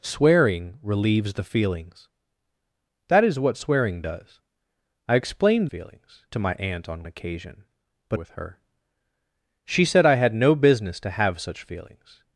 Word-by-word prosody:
Swearing 125 - +2
relieves 105 -1 -1
the 105 - -7
feelings 90 -4 -5 1.0
that 200 +5 +7
is 200 -11 0
what 135 +1 -1
swearing 125 - -2
does. - - -12 0.7
I 120 - +1
explained 205 - +1
feelings 145 - -15
to - - -7
my 95 -3 -2
aunt 90 -4 -7
on 85 0 -11
occasion, 85 +4 -13 0.4
but - - -3
with - - -8
her. - - -14 1.0
She 180 - +2
said 175 0 +5
I 145 - +7
had 120 -2 +2
no 130 +7 +4
business 125 - +2
to 105 - -8
have 95 -3 -1
such - - -10
feelings. - - -18
105 Hz, 145 wpm, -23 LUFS, 90-140 Hz, 1.0 s, that